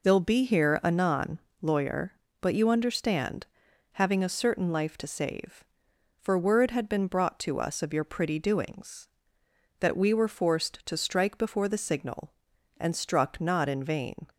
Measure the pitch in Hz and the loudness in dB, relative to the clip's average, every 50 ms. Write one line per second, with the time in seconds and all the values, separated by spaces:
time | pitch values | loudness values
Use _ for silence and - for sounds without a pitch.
0 | _ 190 190 190 170 - - 220 262 247 220 170 151 147 151 - - 170 170 175 | _ 6 6 6 4 4 2 2 4 4 4 4 4 4 2 2 2 2 2 2
1 | 185 175 147 135 - - - - _ _ _ _ - 156 156 147 139 - - 143 | 2 2 0 0 -2 -6 -8 -12 _ _ _ _ -2 0 2 2 0 -2 -4 -4
2 | 165 185 _ _ _ _ _ _ - 185 - 208 220 226 233 233 233 240 - - | -6 -6 _ _ _ _ _ _ -2 -2 2 2 4 4 4 2 2 -2 -4 -2
3 | - 247 196 147 123 - - - - _ _ _ _ _ _ _ _ _ _ - | -2 -2 0 0 -2 -4 -6 -10 -14 _ _ _ _ _ _ _ _ _ _ -2
4 | 196 185 202 185 185 180 - - - 240 - - 185 175 165 156 156 156 - - | 0 2 2 0 0 0 -2 0 0 0 2 2 0 0 0 0 -2 -2 -4 -8
5 | - 139 - - 147 135 - - - - - - - _ _ _ _ _ _ _ | -12 -10 -6 -4 -4 -4 -4 -8 -12 -14 -20 -20 -20 _ _ _ _ _ _ _
6 | _ _ _ _ _ - 190 180 170 196 214 233 254 247 240 247 226 208 208 202 | _ _ _ _ _ 0 0 2 2 4 4 4 4 4 2 -4 -2 0 0 0
7 | 196 185 - 185 185 - - _ - - 139 117 - - - - 170 151 156 151 | 0 0 0 0 0 0 -2 _ -6 -4 -2 -2 -2 -4 -4 -6 -6 -2 -2 -4
8 | 151 _ - - 175 151 151 156 - 196 214 175 113 - - - - - - - | -4 _ -2 -4 -2 -2 -2 -2 0 0 0 0 -2 -6 -10 -16 -16 -16 -18 -18
9 | - _ _ _ _ _ _ _ _ _ _ _ _ _ _ _ - 170 - - | -20 _ _ _ _ _ _ _ _ _ _ _ _ _ _ _ 0 0 2 2
10 | 190 208 220 220 226 214 - - 180 170 160 160 - - - - _ - 160 156 | 2 4 4 2 2 0 0 0 2 2 2 2 0 -6 -8 -12 _ -8 -6 -4
11 | - - - 185 185 202 - _ 226 214 - 208 196 202 214 208 - - 160 135 | -4 0 0 2 0 0 0 _ -4 -2 0 -2 0 0 -2 -4 -2 -2 -2 -2
12 | - 131 - - - - _ _ _ _ _ _ _ _ _ _ - 170 165 - | -2 -8 -10 -10 -12 -16 _ _ _ _ _ _ _ _ _ _ -2 -2 -2 -2
13 | - - - 135 131 - - - 160 170 180 175 143 139 139 135 135 156 156 151 | -4 0 2 2 2 0 -2 -4 -2 0 0 0 0 0 -2 -4 -4 -4 -4 -4
14 | 127 117 - - 156 - _ | -4 -6 -8 -12 -16 -18 _